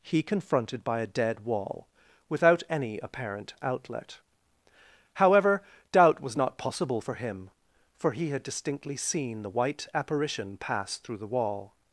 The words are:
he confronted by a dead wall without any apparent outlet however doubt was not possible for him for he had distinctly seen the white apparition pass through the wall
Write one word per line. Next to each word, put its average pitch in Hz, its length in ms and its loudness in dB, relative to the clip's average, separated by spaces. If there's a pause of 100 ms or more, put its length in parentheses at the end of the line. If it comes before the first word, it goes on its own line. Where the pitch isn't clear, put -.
he 156 220 0
confronted 131 600 -2
by 117 160 -2
a 113 80 -2
dead 113 380 -2
wall 107 420 -6 (400)
without 170 420 4
any 131 300 -2
apparent 104 600 -8
outlet 127 560 -6 (960)
however 196 480 6 (300)
doubt 175 300 8
was 131 140 -8
not 131 220 0
possible 123 440 -2
for 117 160 -6
him 98 360 -8 (460)
for 151 160 0
he 151 160 -4
had 143 140 -4
distinctly 143 520 -6
seen 120 480 -4
the 104 60 -6
white 120 440 -2
apparition 143 640 -4
pass 104 400 -4
through 113 200 -10
the 107 100 -12
wall 101 460 -4 (200)